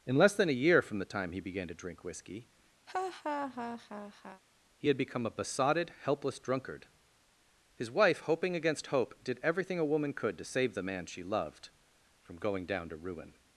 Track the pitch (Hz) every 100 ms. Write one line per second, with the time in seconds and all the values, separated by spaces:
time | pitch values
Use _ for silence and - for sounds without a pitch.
0 | - 135 202 - 180 123 151 160 - 104
1 | 90 107 90 92 90 92 87 85 90 80
2 | 90 95 - 101 120 _ _ _ - 370
3 | 370 339 311 285 277 247 233 233 - 208
4 | 208 - 196 190 _ _ _ _ 143 131
5 | 123 127 113 - 101 - 135 160 165 -
6 | - 147 139 - - 131 - 71 - _
7 | _ _ _ _ _ _ _ _ 117 147
8 | 202 147 - 165 185 175 160 147 - 139
9 | 110 - - 120 151 165 175 180 151 151
10 | 147 135 113 85 82 131 127 101 92 95
11 | 87 - 90 104 78 - - _ _ _
12 | _ _ - 90 107 98 90 95 82 80
13 | 90 82 71 - _